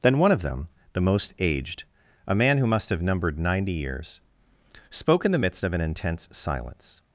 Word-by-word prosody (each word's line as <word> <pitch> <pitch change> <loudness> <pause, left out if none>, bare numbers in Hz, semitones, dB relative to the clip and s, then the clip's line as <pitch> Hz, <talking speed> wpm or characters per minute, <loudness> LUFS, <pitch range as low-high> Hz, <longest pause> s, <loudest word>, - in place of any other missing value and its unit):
Then 125 +2 +6
one 190 +6 +6
of 190 - +3
them, 70 +3 -6 0.3
the 90 - -1
most 95 +2 +2
aged, 75 -8 -1 0.4
a 95 - +1
man 135 +6 +5
who 130 -3 +3
must 110 -1 +1
have 95 -5 -1
numbered 90 -4 -1
ninety 90 +3 0
years, 65 -5 -7 0.7
spoke 160 +5 +3
in 210 - +4
the 175 - +3
midst 90 - 0
of 95 -2 -1
an 85 - 0
intense 80 0 -4
silence. - - -6
90 Hz, 195 wpm, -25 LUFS, 80-110 Hz, 0.7 s, Then